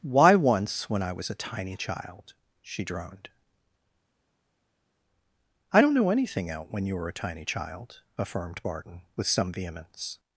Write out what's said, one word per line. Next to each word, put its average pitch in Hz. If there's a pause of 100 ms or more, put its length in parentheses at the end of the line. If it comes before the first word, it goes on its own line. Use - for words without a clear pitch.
"Why 151
once 117
when 101
I 90
was 90
a -
tiny 95
child" - (280)
she -
droned. 87 (2500)
"I 208
don't 294
know 220
anything 202
out 80
when 98
you 98
were 85
a 87
tiny 82
child," 85 (160)
affirmed 87
Barton 85 (120)
with 101
some 92
vehemence. 82 (180)